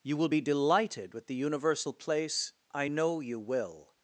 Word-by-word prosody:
You 145 +2 -2
will 165 +1 +3
be 155 -1 +3
delighted 145 - +2
with 115 - -11
the 130 - -6
universal 150 +2 0
place; 155 +1 -1 0.2
I 140 -1 -1
know 160 +3 0
you 120 -4 -6
will. 105 - -5
145 Hz, 180 wpm, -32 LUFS, 135-155 Hz, 0.2 s, will